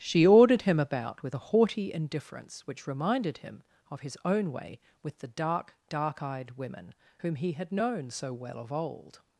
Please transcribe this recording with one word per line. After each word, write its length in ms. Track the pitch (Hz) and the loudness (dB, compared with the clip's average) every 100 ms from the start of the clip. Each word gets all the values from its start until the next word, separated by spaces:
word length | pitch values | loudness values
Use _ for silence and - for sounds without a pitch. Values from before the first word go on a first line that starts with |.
She 220 | - 175 | 2 6
ordered 380 | 170 220 240 247 | 10 10 10 6
him 160 | 196 156 | 4 2
about 420 | 143 131 117 - | 2 -2 -4 -8
with 140 | 135 | -8
a 160 | 135 - | -8 2
haughty 420 | 214 220 - 196 | 4 4 2 -6
indifference 720 | 165 151 151 - 123 - - | -4 -4 -6 -8 -16 -16 -16
which 220 | - 135 - | -12 -12 -8
reminded 500 | 135 170 262 185 - | -4 -2 0 -2 -6
him 240 | 107 107 _ _ _ | -14 -16 _ _ _
of 100 | 143 | -12
his 160 | 143 - | -12 -6
own 300 | 175 208 185 | -2 0 -2
way 260 | 127 90 120 _ _ | -6 -10 -16 _ _
with 160 | 151 - | -12 -12
the 80 | 127 | -12
dark 480 | - 160 170 - _ _ | -6 -2 -2 -6 _ _
dark 340 | 151 151 147 | -4 -4 -4
eyed 300 | 143 135 123 | -8 -8 -10
women 420 | 123 127 - 90 - _ _ | -10 -10 -10 -16 -20 _ _
whom 160 | 170 143 | -6 -4
he 160 | 170 | -4
had 200 | 143 180 | -6 -6
known 380 | 196 233 220 127 | -2 -2 -4 -8
so 240 | - 135 | -8 -8
well 240 | 123 123 127 | -8 -10 -12
of 120 | 117 | -6
old. 520 | 147 160 - 73 - _ | -6 -6 -8 -16 -20 _